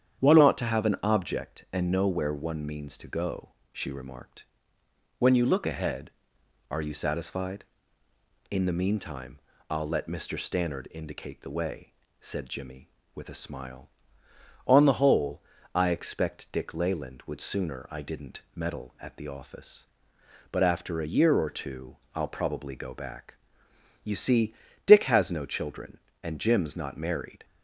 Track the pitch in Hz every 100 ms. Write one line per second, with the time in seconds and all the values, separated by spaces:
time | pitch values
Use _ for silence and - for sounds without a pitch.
0 | _ _ 135 160 143 - 117 113 107 98
1 | 104 107 87 65 67 - - 92 90 92
2 | 98 87 73 73 80 80 73 76 73 -
3 | 69 82 87 58 - _ _ - - 67
4 | 65 62 - - - _ _ _ _ _
5 | _ _ 123 127 120 190 - 71 87 67
6 | 71 _ _ _ _ _ _ 78 76 71
7 | 78 78 - 92 92 98 - _ _ _
8 | _ _ _ _ _ 98 92 85 92 104
9 | - 67 64 65 _ _ _ 78 78 80
10 | - 85 - 78 - 90 85 69 67 82
11 | 78 73 - 69 73 76 82 57 - _
12 | _ _ - 78 65 - 65 65 - _
13 | _ 78 73 71 - 67 65 65 64 _
14 | _ _ _ - - - - 135 147 120
15 | 139 98 71 73 _ _ - 90 90 85
16 | - - 87 - - 82 80 80 87 87
17 | 65 65 - 76 - 98 87 65 65 76
18 | 73 76 67 - _ - 82 76 62 _
19 | 78 - 73 67 65 - - - _ _
20 | _ _ _ - _ 90 90 87 - 82
21 | 80 107 165 113 78 - 71 65 65 -
22 | _ 80 76 - 80 73 69 67 65 65
23 | 67 58 - _ _ _ _ _ _ _
24 | 107 98 - 120 110 - - _ - 208
25 | - 117 90 82 71 - 76 - 58 -
26 | _ _ 85 80 110 117 80 87 71 -
27 | 82 80 - - - _